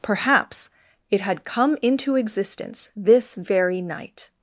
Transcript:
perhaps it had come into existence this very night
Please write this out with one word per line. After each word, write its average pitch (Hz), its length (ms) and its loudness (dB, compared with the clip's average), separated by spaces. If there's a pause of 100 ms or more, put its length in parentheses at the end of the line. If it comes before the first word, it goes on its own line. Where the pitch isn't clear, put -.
perhaps - 680 0 (400)
it 196 100 2
had 190 240 -4
come 277 380 0
into 269 320 2
existence - 800 -4
this 220 400 4
very 185 460 0
night 156 500 -12 (120)